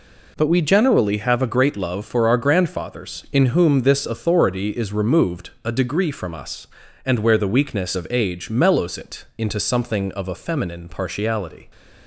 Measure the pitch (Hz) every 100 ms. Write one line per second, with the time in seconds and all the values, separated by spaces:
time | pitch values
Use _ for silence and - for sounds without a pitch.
0 | - - - - 156 175 151 202 254 175
1 | 104 104 110 120 127 120 139 104 87 92
2 | 107 123 113 120 139 165 180 - 82 85
3 | 87 - - 139 131 147 170 139 123 139
4 | - 113 - 175 107 95 104 113 107 107
5 | 107 160 101 87 - - 117 117 127 147
6 | 180 - 90 80 - - - - - -
7 | 135 120 110 107 98 117 147 107 92 92
8 | 82 123 101 87 - 113 180 151 87 -
9 | - - - - 110 104 - 123 117 104
10 | 95 98 92 - - 160 92 85 85 -
11 | 92 - 107 110 85 - - - - -